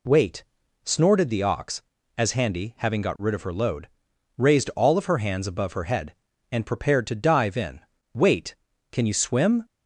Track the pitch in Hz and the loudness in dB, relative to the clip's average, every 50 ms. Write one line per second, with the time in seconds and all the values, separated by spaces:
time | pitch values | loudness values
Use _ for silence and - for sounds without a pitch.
0 | _ 123 135 156 117 87 - - - _ _ _ _ _ _ _ _ - - - | _ 4 4 4 4 2 -4 -12 -18 _ _ _ _ _ _ _ _ -6 0 4
1 | 160 185 208 190 175 123 110 95 98 101 85 - - - - - _ _ _ _ | 4 4 6 4 2 0 0 0 0 0 0 -2 -4 -12 -12 -12 _ _ _ _
2 | _ _ _ - 117 - - 131 127 110 90 87 101 113 _ _ - 113 107 107 | _ _ _ -2 -2 0 0 0 -2 0 -2 -4 -6 -8 _ _ -4 -2 -2 -2
3 | 95 95 - - 101 110 104 92 - 95 85 92 117 113 80 73 82 _ _ _ | -2 -4 -4 -2 -4 -4 -4 -2 -6 -8 -4 -2 -2 -2 -4 -6 -10 _ _ _
4 | _ _ _ _ _ _ _ - 120 143 151 139 - - - - 113 135 160 196 | _ _ _ _ _ _ _ 2 4 4 4 4 2 -2 -2 2 2 2 2 2
5 | - - 175 123 104 104 95 95 95 101 87 95 101 90 - 98 85 85 127 101 | 0 -2 -2 -2 -2 -2 -2 -2 -4 -6 -4 -4 -6 -4 -4 -6 -4 -4 -4 -4
6 | 78 78 _ _ _ _ _ _ _ _ - 117 107 - 123 - - 143 147 131 | -4 -10 _ _ _ _ _ _ _ _ -6 -6 -4 -4 -6 -4 0 2 2 2
7 | 110 - 120 107 104 156 160 139 117 104 90 123 104 76 64 76 _ _ _ _ | 0 -4 -8 0 2 2 2 2 2 0 -2 -4 -6 -6 -8 -14 _ _ _ _
8 | _ _ _ 110 156 196 127 85 - - - _ _ _ _ _ _ _ - 131 | _ _ _ 2 4 4 2 2 -2 -12 -20 _ _ _ _ _ _ _ -2 0
9 | 117 107 101 - - - 123 120 156 208 240 233 226 _ _ _ _ | 0 0 0 -2 -2 -2 0 0 2 2 0 0 -2 _ _ _ _